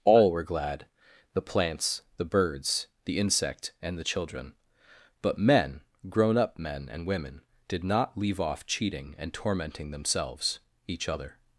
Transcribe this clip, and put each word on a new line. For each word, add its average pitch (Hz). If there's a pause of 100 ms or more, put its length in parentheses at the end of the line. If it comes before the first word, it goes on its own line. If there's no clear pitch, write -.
All 104
were 85
glad, 73 (480)
the 95
plants, - (160)
the 87
birds, 80 (180)
the 87
insect, -
and 85
the 82
children. 69 (680)
But -
men, 87 (260)
grown 110
up 113
men 73
and 82
women, 71 (260)
did 87
not 107
leave 98
off 76
cheating 78
and 82
tormenting 80
themselves 73 (280)
each -
other. 71 (180)